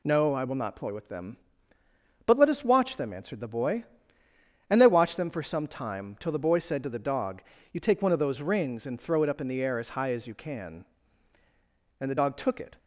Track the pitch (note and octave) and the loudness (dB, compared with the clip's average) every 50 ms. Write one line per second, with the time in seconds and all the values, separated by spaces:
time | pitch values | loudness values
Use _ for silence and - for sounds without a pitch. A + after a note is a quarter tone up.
0 | _ D3 D3+ D3+ D3+ D3+ C#3 C3 C3 B2 C3 C3+ A#2+ G#2 - - D3 A2 G2+ G#2 | _ 2 2 4 4 2 2 0 -2 -4 -4 -4 -4 -6 -6 -6 -8 -6 -6 -8
1 | - - G2+ F2+ F2+ G2 B2 _ _ _ _ _ _ _ _ _ _ _ _ _ | -10 -10 -10 -10 -10 -10 -14 _ _ _ _ _ _ _ _ _ _ _ _ _
2 | _ _ _ _ _ - A#3 C4 C#4+ D4 D4 - - A#3 B3+ C4 B3 - - - | _ _ _ _ _ 2 6 6 6 4 4 -2 2 4 4 4 4 0 -4 -6
3 | C3+ A2 F#2 F#2 G2 - C3+ G#2+ A#2+ A2 A2+ A#2 A#2+ D3 G3+ A#3 A3+ _ _ _ | -6 -6 -6 -10 -10 -12 -12 -10 -10 -6 -4 -2 0 0 -2 -4 -6 _ _ _
4 | _ _ _ _ _ _ _ _ _ _ _ _ _ _ G3+ A#3 B3+ A#3+ F#3 E3+ | _ _ _ _ _ _ _ _ _ _ _ _ _ _ 6 8 8 8 8 6
5 | E3+ - - - F3 D3 - E3+ D3 - - D#3 D3+ C#3 - - C3+ A2 G2 G2 | 4 4 0 -4 -4 -4 -4 -6 -6 -4 -4 -4 -4 -6 -8 -8 -6 -6 -6 -6
6 | G2 G2+ G#2 - - E3+ D3+ D3+ C#3+ D#3+ E3+ F3 - - D#3+ C#3 B2 C#3 A#2 A#2 | -8 -10 -14 -8 -6 -4 -4 0 2 2 2 2 2 -2 -4 -4 -4 -4 -6 -4
7 | G#2 C#3 C3+ C3 G#2 F#2+ F#2 F#2 _ - - - _ _ - F3 - A3 G3+ - | -4 -2 -2 -2 -2 -4 -6 -10 _ -20 -20 -20 _ _ -10 -2 2 2 2 2
8 | G3 F#3+ F3 C#3+ D3+ C#3 C3 A#2+ C#3+ D#3+ G#3 G#3 E3 C3 A#2+ A2+ - C#3 B2 A#2+ | 4 2 2 2 2 0 0 -2 -2 -2 0 0 0 -2 -4 -8 -8 -8 -10 -8
9 | - - E3 D#3 D#3 D3 C#3+ - C#3 B2+ B2+ C3 C3 C3 B2+ A#2 A#2 - - C3 | -2 0 2 2 2 0 0 -4 -4 -4 -2 -2 -2 -2 -2 -4 -4 -6 -6 -4
10 | C3+ C3+ B2 A#2 G#2+ A#2+ G#2+ - - D#3 C#3+ A2+ F#2+ E2 D#2+ E2+ - _ _ _ | -2 -2 -4 -4 -6 -10 -14 -12 -12 -10 -10 -10 -10 -12 -12 -14 -18 _ _ _
11 | _ _ _ _ _ _ _ _ _ _ _ _ _ _ _ _ _ _ _ _ | _ _ _ _ _ _ _ _ _ _ _ _ _ _ _ _ _ _ _ _
12 | C3+ C3+ C#3 D3+ C#3+ C#3+ C3+ - - C4 B3 - - - - _ _ | -6 -4 0 0 0 0 -2 -2 -2 -2 -2 -2 -12 -14 -16 _ _